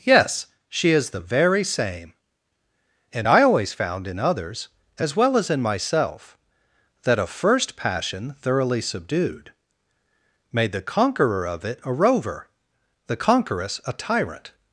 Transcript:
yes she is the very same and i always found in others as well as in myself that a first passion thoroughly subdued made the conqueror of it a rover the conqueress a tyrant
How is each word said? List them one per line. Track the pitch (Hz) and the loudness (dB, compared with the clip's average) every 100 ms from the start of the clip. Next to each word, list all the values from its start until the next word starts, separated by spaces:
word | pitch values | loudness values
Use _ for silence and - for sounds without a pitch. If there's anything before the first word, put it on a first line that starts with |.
yes | - 254 - - - _ _ | 6 6 6 -6 -10 _ _
she | - 170 | -2 2
is | 156 123 | 2 0
the | 95 | -10
very | 85 123 175 190 | -2 2 2 2
same | 190 - 107 87 82 _ _ _ _ _ _ _ _ _ _ | -2 -4 -4 -6 -14 _ _ _ _ _ _ _ _ _ _
and | 123 | -2
i | 107 180 | 4 6
always | 269 170 101 | 6 4 0
found | - 95 92 92 | -4 -4 -4 -6
in | 92 | -2
others | 143 135 85 107 - _ _ - | -2 -2 -6 -12 -16 _ _ -6
as | 151 156 | -4 0
well | 254 254 | 2 2
as | 180 | 0
in | 147 | 0
myself | 113 101 - 160 107 76 - _ _ _ _ _ _ _ | 0 -2 0 0 0 -6 -20 _ _ _ _ _ _ _
that | - 113 | 0 0
a | 90 | 0
first | - 185 254 - | 0 2 2 0
passion | - 113 90 - 95 123 143 | -4 -4 -4 -6 -8 -10 -6
thoroughly | 127 135 127 123 | -2 0 0 -2
subdued | - 98 87 160 151 76 - _ _ _ _ _ _ _ _ _ _ | -4 -10 -4 -2 -2 -6 -18 _ _ _ _ _ _ _ _ _ _
made | 120 113 | -2 -2
the | 95 | -2
conqueror | - - 254 262 131 98 87 | -4 0 0 2 0 0 -2
of | 85 | -6
it | 104 120 | -8 -8
a | 139 | -6
rover | 131 208 254 104 73 - _ _ _ _ _ - | 2 2 2 -2 -10 -14 _ _ _ _ _ -8
the | - | 0
conqueress | - 254 233 92 95 - | 4 4 2 -4 -4 -8
a | - | -8
tyrant | - - 226 110 78 - _ _ | -8 -4 -2 -2 -8 -18 _ _